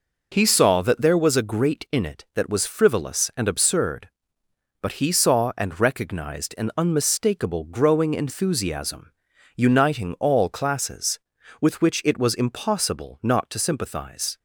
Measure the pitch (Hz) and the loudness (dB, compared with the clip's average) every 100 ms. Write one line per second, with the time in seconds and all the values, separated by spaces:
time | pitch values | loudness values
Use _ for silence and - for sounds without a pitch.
0 | _ _ _ 190 214 - 120 90 95 - | _ _ _ 2 2 6 6 6 2 2
1 | 156 175 160 131 107 107 139 - - 139 | 2 4 4 2 0 0 0 -2 -4 -4
2 | 80 71 - - - 101 - - 220 110 | -4 -8 -8 -6 -2 -2 -4 2 4 4
3 | 69 - - - 104 87 - 180 101 67 | -4 -4 -4 -2 -2 0 0 0 -2 -6
4 | - _ _ _ _ _ _ _ 98 - | -14 _ _ _ _ _ _ _ -8 -4
5 | 147 180 170 120 120 - 98 85 117 - | -2 2 4 4 0 -4 -6 0 0 0
6 | 101 90 73 73 - - 110 - 170 151 | -8 -8 -8 -10 -10 -6 -6 -2 0 0
7 | - - 214 202 98 82 78 101 151 156 | 0 0 0 0 -4 -4 -6 2 2 4
8 | 160 151 139 - 190 151 92 73 71 73 | 0 -2 -6 -2 -2 0 -2 -4 -8 -10
9 | - _ _ _ _ - 123 127 143 131 | -20 _ _ _ _ 0 4 6 4 0
10 | 90 - 143 131 90 - 139 139 - - | -6 -2 2 2 2 0 -4 -2 -6 -6
11 | - - _ _ - - 156 - 165 - | -6 -6 _ _ -20 0 0 2 0 0
12 | 151 131 120 - 123 - - 208 - 78 | -2 0 0 0 -4 -4 -4 -2 -2 -4
13 | 69 62 113 120 - 113 - 143 - 76 | -8 -6 0 0 0 -6 -4 -4 -4 -8
14 | 67 - - - | -10 -8 -8 -6